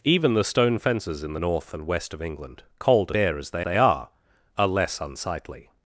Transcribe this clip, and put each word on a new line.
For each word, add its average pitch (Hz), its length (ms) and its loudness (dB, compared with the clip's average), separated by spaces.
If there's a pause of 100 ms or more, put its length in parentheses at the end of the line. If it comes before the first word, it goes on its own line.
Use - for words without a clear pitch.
Even 156 300 4
the 107 100 4
stone 120 360 2
fences 95 440 -2
in 76 100 -6
the 78 60 -6
north 85 360 -2
and 78 120 -10
west 85 280 -4
of 80 80 -10
England, 78 420 -10 (140)
cold 110 340 4
bare 92 260 2
as 73 120 -10
they 87 160 -4
they 87 160 0
are, 92 320 4 (500)
are 101 80 2
less 92 340 -2
unsightly. 73 720 -10 (200)